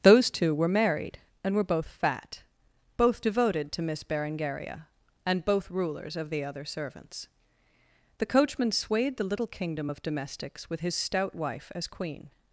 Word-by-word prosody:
Those 220 +5 +11
two 160 -4 +2
were 165 +2 +3
married 210 +4 +2 0.2
and 195 +1 +1
were 210 - +4
both 170 -4 0
fat, - - -2 0.5
both 240 -1 +4
devoted 215 -10 +2
to 170 - -2
Miss 155 -2 -3
Berengaria, 155 +1 -4 0.4
and 185 -2 +1
both 200 -2 +2
rulers 175 -3 -3
of 160 -1 -5
the 150 -3 -2
other 140 0 -8
servants. 150 -2 -8 0.9
The 225 - 0
coachman 260 -2 +4
swayed 235 +7 +2
the 215 - -1
little 205 +4 -1
kingdom 160 -8 -5
of 145 - -7
domestics 140 -3 -6
with 165 -1 -5
his 175 0 -1
stout 190 +2 +1
wife 150 -3 -5
as 175 -1 -3
queen. 160 -4 -9
170 Hz, 165 wpm, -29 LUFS, 155-205 Hz, 0.9 s, Those